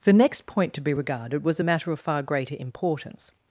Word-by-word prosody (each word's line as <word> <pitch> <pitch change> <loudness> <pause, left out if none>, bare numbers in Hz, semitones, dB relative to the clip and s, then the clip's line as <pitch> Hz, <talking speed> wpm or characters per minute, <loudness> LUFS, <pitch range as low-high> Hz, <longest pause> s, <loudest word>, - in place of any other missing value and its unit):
"The 200 - +8
next 250 +7 +6
point 190 -4 0
to 150 - -6
be 145 0 0
regarded 140 0 -3
was 165 +1 +1
a - - +2
matter 170 0 +1
of 155 - -3
far 150 -3 -1
greater 140 -1 -2
importance. 140 +4 -5
150 Hz, 220 wpm, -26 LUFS, 140-170 Hz, -, The